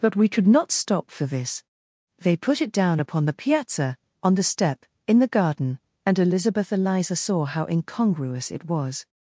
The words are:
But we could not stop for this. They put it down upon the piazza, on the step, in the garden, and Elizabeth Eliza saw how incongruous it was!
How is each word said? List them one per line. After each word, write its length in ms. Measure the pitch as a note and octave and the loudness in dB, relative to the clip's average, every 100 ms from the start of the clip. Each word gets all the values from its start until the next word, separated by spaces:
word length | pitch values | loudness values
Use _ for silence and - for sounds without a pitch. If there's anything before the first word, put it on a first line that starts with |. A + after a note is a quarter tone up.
But 140 | A3 | 0
we 120 | G3 G#3+ | 2 2
could 200 | - F#3+ | 4 4
not 240 | C4+ E4+ | 4 2
stop 400 | - - F#3+ - | -6 -2 -4 -4
for 160 | - C#3 | -6 -4
this. 360 | C3+ B2 - _ _ _ _ _ _ | -4 -6 -10 _ _ _ _ _ _
They 160 | F3+ | 0
put 240 | E3+ - D4 | 0 0 0
it 120 | C#4 | 0
down 280 | G3+ F#3 D#3+ | 0 2 0
upon 260 | D3 E3 | 0 0
the 80 | D3 | -2
piazza, 640 | C#3+ C4+ D4+ B3 - C3+ C3 _ _ | -2 0 0 0 -4 -4 -6 _ _
on 100 | F#3 | 2
the 80 | F#3+ | 2
step, 420 | - - F3 B2+ _ _ - | 0 0 -2 -2 _ _ 2
in 120 | A3+ | 4
the 80 | B3+ | 4
garden, 500 | A3 E3+ D3 C3 B2+ _ _ - | 2 0 0 -4 -4 _ _ 0
and 100 | F#3+ | 2
Elizabeth 560 | F3+ F3+ A3 G#3 G3 | 2 2 0 -2 -2
Eliza 420 | G3 F#3+ F#3+ F3 | -2 0 0 -2
saw 300 | F3 - F3+ | -4 -2 -2
how 200 | C#3+ D#3 | -2 -4
incongruous 840 | D#3 E3 - - A3+ D#3 C3 B2+ - | -2 -2 -4 -2 0 0 -4 -6 -8
it 160 | - | -10
was! 400 | E3 E3 C3 C3 - _ | -4 -4 -4 -8 -14 _